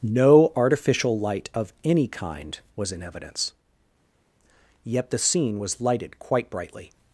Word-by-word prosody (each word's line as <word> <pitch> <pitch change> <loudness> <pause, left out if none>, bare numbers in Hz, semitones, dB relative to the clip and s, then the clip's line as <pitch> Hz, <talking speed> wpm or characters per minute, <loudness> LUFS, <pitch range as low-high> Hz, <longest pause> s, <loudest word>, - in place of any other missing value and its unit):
"No 135 +7 +7
artificial 125 -2 +1
light 105 -2 -5
of 110 -4 -5
any 160 -4 +2
kind 75 -7 -10 0.2
was 100 -2 -5
in 90 -2 -11
evidence, 85 - -6 1.3
yet 125 +2 -4
the - - -2
scene 120 - +1
was 100 +1 -5
lighted 125 -1 -2
quite - - -2
brightly. - - -12
115 Hz, 135 wpm, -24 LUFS, 100-130 Hz, 1.3 s, No